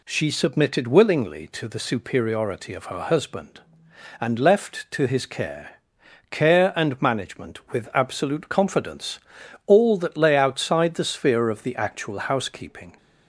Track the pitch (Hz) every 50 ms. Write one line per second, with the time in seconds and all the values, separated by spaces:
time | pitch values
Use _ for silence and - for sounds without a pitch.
0 | _ - - - 156 151 131 - - - - 151 151 135 - 156 123 113 127 185
1 | 226 220 180 147 113 85 76 76 80 - - - - 110 - 113 - - 139 120
2 | - - - 127 113 110 113 110 110 104 90 - - - 92 87 - - 92 90
3 | 90 - 165 147 - - - 87 73 - _ - _ _ _ _ _ _ _ -
4 | - - - - 120 117 117 110 135 165 202 202 - - - - - _ - -
5 | 143 123 131 127 - - - - 107 80 71 73 73 - - _ _ _ _ _
6 | _ - - _ _ _ - - 151 156 170 180 185 190 - 170 160 147 123 -
7 | 147 131 117 107 90 - - - - - - - _ - - 120 113 - - 143
8 | 131 127 - - 156 139 143 156 - _ - - 202 190 - - - - 73 71
9 | - - - - _ _ - - - - - - _ - 202 214 233 233 214 180
10 | 170 160 - 156 156 156 147 139 135 135 131 - - - 175 165 170 170 165 -
11 | 165 - - - - 147 117 117 117 113 110 - - 127 120 - 107 104 - -
12 | - - 101 98 - - 139 131 - - - - - - _ - 90 87 - _
13 | _ _ _ _ _